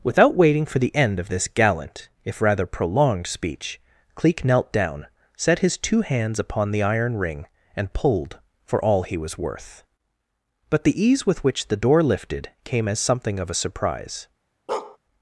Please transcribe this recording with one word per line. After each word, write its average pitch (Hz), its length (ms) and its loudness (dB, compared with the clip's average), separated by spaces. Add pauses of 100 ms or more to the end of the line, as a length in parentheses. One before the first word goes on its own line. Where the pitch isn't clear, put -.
Without 185 300 6
waiting 156 320 4
for - 140 -2
the 127 160 0
end 110 240 2
of 87 100 -8
this 90 180 -2
gallant, 90 600 0 (160)
if - 160 -6
rather 101 240 2
prolonged 98 640 0
speech - 520 -8 (360)
Cleek - 280 0
knelt 127 300 0
down, 78 320 -2 (320)
set 165 220 2
his - 180 0
two - 240 0
hands 113 380 -2
upon 104 320 -2
the 104 100 0
iron 113 360 0
ring 80 280 -4 (300)
and 101 180 -6
pulled 95 460 0 (260)
for - 180 -2
all 101 200 2
he 90 140 -6
was 80 200 -8
worth. - 460 -10 (880)
But 156 140 0
the 160 180 2
ease 254 220 2
with - 180 0
which - 240 0
the 104 100 -2
door 135 240 4
lifted 92 480 -2 (140)
came 113 240 -2
as 101 120 -4
something 113 400 -2
of 90 120 -6
a 82 40 -4
surprise. - 720 -6 (960)